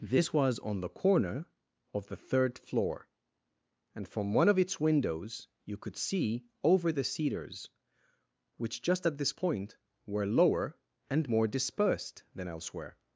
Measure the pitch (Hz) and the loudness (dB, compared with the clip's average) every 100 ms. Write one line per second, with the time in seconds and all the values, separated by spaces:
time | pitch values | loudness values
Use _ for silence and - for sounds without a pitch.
0 | 98 135 165 156 135 117 107 101 90 - | 2 2 2 2 2 0 -4 -4 -6 0
1 | 190 185 90 113 170 _ _ _ _ 104 | 4 4 2 -4 -8 _ _ _ _ -6
2 | 98 95 - 131 127 - - 127 95 76 | -6 -14 -2 0 0 -2 -4 0 0 -4
3 | - _ _ _ _ _ _ _ _ 113 | -12 _ _ _ _ _ _ _ _ -12
4 | 101 113 101 110 185 185 185 - 156 151 | -8 -4 0 4 4 4 0 0 2 2
5 | 98 80 104 - - _ - 101 - - | 2 -4 -6 -12 -16 _ -10 -8 -8 -8
6 | - 190 113 117 - _ 156 185 165 156 | -4 0 0 -2 -6 _ 2 4 2 -2
7 | 123 - 151 95 73 - - _ _ _ | -4 -2 -2 -2 -8 -14 -16 _ _ _
8 | _ _ _ _ _ - 113 - - 180 | _ _ _ _ _ -6 -6 -4 0 2
9 | 170 143 139 - 185 110 101 - _ _ | 0 -2 -6 -2 -2 0 -4 -12 _ _
10 | - 104 101 120 175 87 110 - _ _ | -4 -2 2 4 4 4 -2 -8 _ _
11 | _ 143 143 110 110 127 - - 208 90 | _ -2 2 2 2 0 -4 0 0 0
12 | - - _ - 90 82 - 87 78 - | -4 -16 _ -8 -8 -6 -8 -8 -10 -14
13 | _ | _